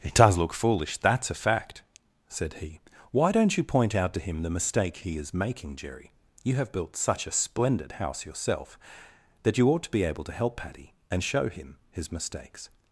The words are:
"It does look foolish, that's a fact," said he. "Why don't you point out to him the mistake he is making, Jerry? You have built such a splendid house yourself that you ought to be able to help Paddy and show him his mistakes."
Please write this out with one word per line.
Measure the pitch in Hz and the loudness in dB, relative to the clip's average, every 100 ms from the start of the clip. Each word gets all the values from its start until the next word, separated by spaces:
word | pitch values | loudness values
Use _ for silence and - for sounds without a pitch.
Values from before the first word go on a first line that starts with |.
"It | - | 2
does | - 110 87 | 8 8 8
look | 82 | 0
foolish, | - 113 101 76 - | 2 2 2 -2 2
that's | 95 123 - | 4 4 -2
a | |
fact," | - 107 110 - - _ - _ _ _ | -2 0 0 -2 -20 _ -20 _ _ _
said | - 80 | -6 -6
he. | - 80 78 _ - - | -6 -12 -12 _ -20 -2
"Why | 120 165 | 2 4
don't | 220 214 - | 4 4 2
you | |
point | 160 135 113 | 2 2 4
out | 107 90 | 2 0
to | - | -2
him | 95 80 | -4 -4
the | 82 | -2
mistake | 85 - 120 92 - | -2 0 0 -2 -4
he | 95 78 | -8 -6
is | 71 | -4
making, | 90 113 123 73 69 | -4 -4 -6 -10 -12
Jerry? | 73 65 - _ _ _ | -12 -14 -18 _ _ _
You | 127 131 | -2 -2
have | 131 | -2
built | 92 80 - | -4 -6 -4
such | - 101 - | -2 -2 -4
a | |
splendid | - - - 123 110 67 | -4 -2 0 2 0 -2
house | - 78 - | -6 -6 -6
yourself | - - - 78 69 - - - - _ _ _ | -12 -6 -2 -2 -6 -18 -20 -20 -20 _ _ _
that | 113 107 | 0 4
you | 123 | 4
ought | 165 | 4
to | - | 0
be | 107 | 0
able | 85 73 | 0 -2
to | 73 | -8
help | 76 120 - | -2 -2 -2
Paddy | - - 69 _ _ | -12 -14 -20 _ _
and | 90 | -2
show | - 143 67 | 0 -2 -2
him | - 69 69 _ | -6 -16 -18 _
his | - 78 | -10 -8
mistakes." | 82 - 73 - - - _ _ | -8 -8 -10 -14 -20 -20 _ _